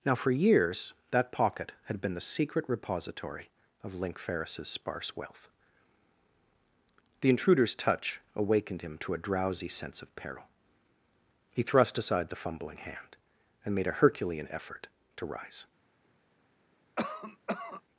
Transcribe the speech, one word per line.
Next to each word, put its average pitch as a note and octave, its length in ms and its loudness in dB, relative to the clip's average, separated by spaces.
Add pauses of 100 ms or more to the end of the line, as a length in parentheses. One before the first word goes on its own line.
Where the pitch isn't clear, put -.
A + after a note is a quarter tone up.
Now C3 100 4
for C3 160 2
years B2+ 640 4 (180)
that B2+ 200 4
pocket - 420 0 (120)
had G2+ 160 -4
been F#2+ 140 -2
the F2 60 -6
secret - 460 -2
repository E2 840 -4 (340)
of F#2+ 160 -8
Link F2+ 180 -4
Ferris's D#2+ 500 -4
sparse - 480 -6
wealth. - 340 -12 (1700)
The C#3 80 6
intruder's B2+ 460 6
touch - 460 0 (140)
awakened G#2 460 2
him D#2 200 -10
to F#2+ 120 -4
a D#2+ 60 -2
drowsy F#2 480 -2
sense - 340 -6
of - 140 -18
peril. - 300 -12 (1080)
He - 80 0
thrust B2+ 360 6
aside F2+ 320 0
the F2 60 -6
fumbling D#2 420 -8
hand - 400 -14 (460)
and G#2 120 0
made F#2 120 2
a F2 100 -2
herculean E2+ 540 -2
effort - 360 -10 (300)
to - 80 -6
rise. - 400 -10 (2250)